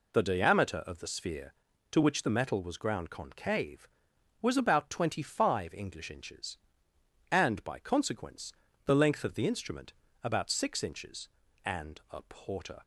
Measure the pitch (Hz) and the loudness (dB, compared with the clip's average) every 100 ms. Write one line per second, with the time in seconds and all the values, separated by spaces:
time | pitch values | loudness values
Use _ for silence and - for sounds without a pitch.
0 | _ 117 95 92 120 202 131 85 - 85 | _ 2 4 4 6 6 4 0 -8 -10
1 | 80 - 92 76 67 _ _ _ _ 175 | -8 -6 -6 -8 -10 _ _ _ _ 4
2 | 151 143 - 110 131 104 87 - 107 104 | 4 2 0 0 2 -2 -4 -4 -2 -2
3 | 85 - 69 - 196 208 80 71 - _ | -4 -10 -12 -8 -2 -2 -2 -10 -20 _
4 | _ _ _ _ 233 254 233 151 - - | _ _ _ _ 2 2 4 4 2 0
5 | 170 - 143 - 220 117 82 92 98 80 | 0 0 -8 0 2 2 -4 -8 -8 -8
6 | - 69 - 64 - - _ _ _ _ | -12 -12 -14 -12 -14 -14 _ _ _ _
7 | _ _ _ 175 156 98 - 67 - 277 | _ _ _ 4 4 2 -4 -10 2 2
8 | - - 71 - - _ _ _ - 139 | 2 -6 -8 -12 -16 _ _ _ 2 6
9 | 151 139 104 92 139 240 - 71 65 _ | 6 4 -4 0 0 -2 -6 -10 -12 _
10 | _ _ 120 107 87 - 277 - 92 - | _ _ -2 -2 0 -2 -2 -2 -6 -8
11 | - - - _ _ _ 101 90 76 76 | -14 -14 -16 _ _ _ -6 -6 -8 -14
12 | _ 78 - - - 95 - - | _ -16 -14 -16 -8 -8 -8 -14